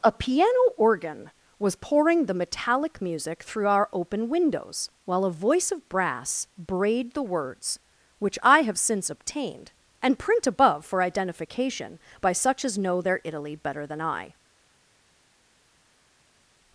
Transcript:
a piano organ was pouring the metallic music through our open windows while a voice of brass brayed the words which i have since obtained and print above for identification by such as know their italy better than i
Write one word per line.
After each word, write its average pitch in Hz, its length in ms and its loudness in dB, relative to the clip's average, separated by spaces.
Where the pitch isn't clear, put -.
a 220 80 6
piano 285 380 2
organ 165 520 0
was 202 160 0
pouring 302 500 2
the 190 80 -4
metallic 240 680 -2
music 165 400 -6
through 208 240 -2
our 202 260 4
open 202 360 -4
windows 302 600 -2
while 185 180 0
a 175 160 -2
voice 285 320 2
of 339 180 -8
brass 143 580 -2
brayed 208 560 -2
the 294 80 -4
words 170 560 -6
which - 240 -4
i 277 200 8
have 220 180 -2
since 202 320 -2
obtained - 640 -10
and 262 160 2
print 453 300 2
above 180 380 4
for 185 180 0
identification 180 960 -4
by 185 100 2
such - 320 0
as 208 140 -4
know 180 240 0
their 185 240 0
italy 151 300 -8
better 147 300 -6
than 151 140 -10
i 143 320 -4